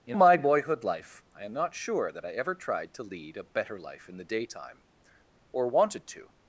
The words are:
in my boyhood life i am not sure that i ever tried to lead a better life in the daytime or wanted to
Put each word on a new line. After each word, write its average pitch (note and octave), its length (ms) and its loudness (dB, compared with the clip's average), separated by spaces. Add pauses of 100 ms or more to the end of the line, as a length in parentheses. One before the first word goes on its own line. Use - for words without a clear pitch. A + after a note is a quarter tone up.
in - 140 -4
my F3+ 240 10
boyhood D3 440 2
life E2 420 -6 (100)
i F2+ 100 -14
am G#2 80 -10
not D#3 220 -4
sure C#3+ 360 -2
that E2 140 -12
i F2 80 -8
ever C3+ 220 -4
tried E2 400 -6
to - 80 -12
lead E2+ 340 -12
a F#2+ 80 -10
better G#2+ 340 -4
life C#2+ 300 -16
in F#2 80 -14
the F#2 80 -12
daytime A2 600 -6 (680)
or B2+ 160 0
wanted F#3 380 2
to - 240 -16 (180)